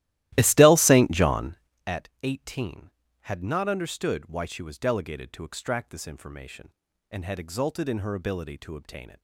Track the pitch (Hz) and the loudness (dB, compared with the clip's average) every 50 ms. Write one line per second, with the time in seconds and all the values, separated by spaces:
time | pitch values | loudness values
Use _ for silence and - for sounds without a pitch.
0 | _ _ _ _ _ _ - - 117 - - - 147 151 170 160 - - 135 127 | _ _ _ _ _ _ 0 2 2 4 10 10 10 10 10 8 6 6 6 6
1 | 123 - 85 85 90 71 64 55 57 73 80 _ _ _ _ _ _ - 87 78 | 6 4 2 2 2 2 2 -2 -6 -10 -12 _ _ _ _ _ _ -8 -8 -8
2 | _ - _ _ - 135 135 - _ - - 135 123 85 69 - - - _ _ | _ -16 _ _ -6 -6 -6 -6 _ -12 -8 -8 -8 -8 -10 -16 -20 -20 _ _
3 | _ _ _ _ _ - 101 87 90 101 151 180 196 202 202 190 175 156 - - | _ _ _ _ _ -10 -8 -6 -4 -4 -2 -2 -2 -2 -2 -4 -4 -8 -8 -4
4 | - 160 104 76 73 82 80 85 85 87 - - 90 80 71 - - 127 120 104 | -2 -2 -2 -2 -6 -8 -6 -6 -6 -6 -8 -12 -12 -12 -10 -4 -2 -2 -2 -2
5 | 82 82 78 67 65 65 - - 82 78 - - - - 123 117 117 _ - 80 | -4 -8 -10 -12 -12 -16 -14 -14 -14 -12 -12 -12 -6 -4 -6 -6 -6 _ -16 -14
6 | - 85 73 69 - 76 71 71 67 62 - - - - _ _ _ _ _ _ | -12 -14 -14 -16 -16 -16 -16 -16 -16 -16 -18 -20 -20 -20 _ _ _ _ _ _
7 | _ _ 110 101 85 90 98 87 85 82 85 113 135 151 - - 165 135 117 107 | _ _ -12 -10 -8 -8 -8 -8 -8 -8 -4 -4 -4 -4 -4 -4 -4 -4 -4 -4
8 | 98 107 101 95 85 101 98 90 80 73 73 71 - - 80 73 69 - - 78 | -4 -6 -6 -4 -4 -4 -4 -4 -6 -10 -12 -14 -12 -12 -12 -12 -14 -14 -16 -16
9 | 64 52 50 _ | -16 -16 -20 _